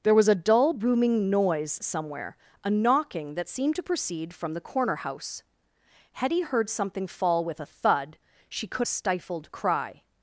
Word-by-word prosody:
There 215 0 +6
was 215 -1 +7
a 210 - +7
dull 225 - +5
booming 235 -4 +2
noise 170 -7 +2
somewhere, 155 -3 -3 0.3
a 200 - -2
knocking 210 - +1
that 175 - -4
seemed 285 +4 0
to 360 - -4
proceed 175 - -1
from 165 -3 -6
the 170 - -6
Corner 260 +5 -1
House. - - -5 0.7
Hetty 330 +8 0
heard 240 -10 0
something 195 -3 -1
fall 170 -2 0
with 165 -2 -6
a 150 - -7
thud, 140 +2 0 0.3
she 220 - -5
could 245 +5 -2
a - - +2
stifled 180 -7 -2
cry. - - -2
200 Hz, 170 wpm, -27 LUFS, 170-240 Hz, 0.7 s, was